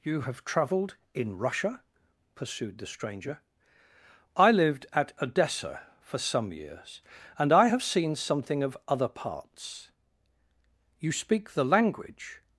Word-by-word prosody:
"You 155 -1 -2
have 130 -1 -8
travelled 190 +4 0 0.2
in 110 -7 -5
Russia?" - - -2 0.5
pursued - - -8
the - - -11
stranger. 100 -5 -9 1.0
"I 190 +4 +10
lived 155 - +3
at - - +1
Odessa - - -1
for - - -7
some 100 -5 -1
years, 75 -2 -15 0.4
and 145 0 +1
I 205 +8 +10
have 245 +2 +2
seen 165 -10 +1
something 145 -1 -2
of 135 -1 -3
other 130 -3 +1
parts." 125 - -11 1.1
"You 160 - -2
speak 220 +4 -1
the 145 - 0
language?" 205 - +1
150 Hz, 130 wpm, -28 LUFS, 130-185 Hz, 1.1 s, I